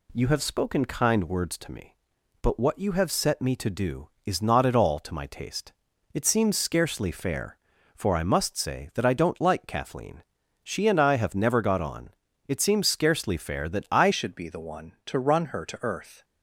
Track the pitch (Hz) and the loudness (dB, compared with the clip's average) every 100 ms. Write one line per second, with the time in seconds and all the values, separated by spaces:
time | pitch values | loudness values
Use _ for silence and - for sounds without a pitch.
0 | _ - 123 147 - - 247 156 127 - | _ -2 2 2 0 -2 0 0 -2 2
1 | 120 113 80 90 87 - - 60 - _ | 4 4 2 -2 -2 -6 -12 -14 -16 _
2 | _ _ _ _ - - 131 - 202 185 | _ _ _ _ 0 2 0 0 -2 0
3 | 180 - 147 - 127 127 113 90 92 65 | 0 0 0 0 -2 -2 -4 -2 -4 -4
4 | 67 _ - 90 107 120 131 120 90 73 | -12 _ -6 -2 4 4 6 4 4 2
5 | - 80 71 - - - - _ _ _ | -6 -8 -8 -12 -12 -12 -14 _ _ _
6 | _ 156 - 220 220 185 - 165 165 - | _ -4 0 2 2 0 0 0 0 -2
7 | 98 - 95 71 53 - _ _ _ _ | -4 -4 -4 -4 -8 -16 _ _ _ _
8 | 104 82 85 165 - - - 65 71 - | 0 2 2 0 0 -6 -6 -8 -8 0
9 | 123 131 165 - 175 170 - 73 - 64 | 0 2 0 2 0 0 -4 -8 -8 -12
10 | 50 85 _ _ _ _ - - 214 185 | -14 -18 _ _ _ _ -10 0 2 4
11 | 143 139 104 98 113 123 101 92 76 58 | 4 4 0 2 2 2 2 0 -2 -8
12 | 60 _ _ _ - 135 - 208 185 - | -16 _ _ _ -8 -2 2 2 0 2
13 | 156 165 - 85 - 71 78 101 - 120 | 2 2 -2 -4 -4 -6 -4 -4 0 2
14 | 185 190 98 87 82 82 80 78 82 _ | 2 2 -6 -8 -10 -10 -12 -12 -14 _
15 | - 139 131 160 170 92 80 - 120 87 | -6 -2 2 0 0 -8 -10 -6 -6 -6
16 | - - _ _ | -10 -20 _ _